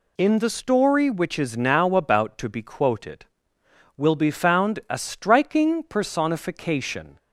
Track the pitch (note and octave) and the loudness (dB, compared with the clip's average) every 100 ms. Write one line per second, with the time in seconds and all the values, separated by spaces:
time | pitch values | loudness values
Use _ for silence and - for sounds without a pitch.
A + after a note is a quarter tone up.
0 | _ - F#3+ A3 A3+ - - B3+ C#4 C#4+ | _ 0 2 2 0 -4 0 2 4 2
1 | C#4+ G3 E3+ - C3 A2+ B2+ D3 F3+ F#3 | 0 -2 -4 -2 -4 -2 2 2 4 0
2 | D3 G#2+ G#2+ - A#2+ A2+ - - C#3 A2 | 2 2 2 -6 -8 -8 -12 -2 -2 0
3 | - D2 - _ _ _ _ _ _ - | -8 -16 -20 _ _ _ _ _ _ 0
4 | D3+ D3+ D3+ C#3+ F3 F3+ G3+ F#3 - - | 0 2 0 2 0 2 0 -4 -8 -8
5 | - - F#3 A#3+ D4+ D#4 D#4 E4 - G#3 | -8 -8 4 4 4 0 0 -2 -4 -6
6 | F#3+ - D#3 E3 - - - D3 - F#2 | -4 -2 -2 -2 -6 -8 -4 -4 -4 -10
7 | D#2 C#2+ _ | -14 -20 _